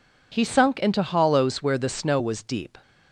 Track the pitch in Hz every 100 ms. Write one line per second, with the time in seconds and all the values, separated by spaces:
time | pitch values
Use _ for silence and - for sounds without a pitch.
0 | _ _ _ - 233 - 269 262 208 202
1 | 175 175 156 143 131 - 143 135 127 -
2 | 156 139 117 110 - 117 78 - _ _
3 | _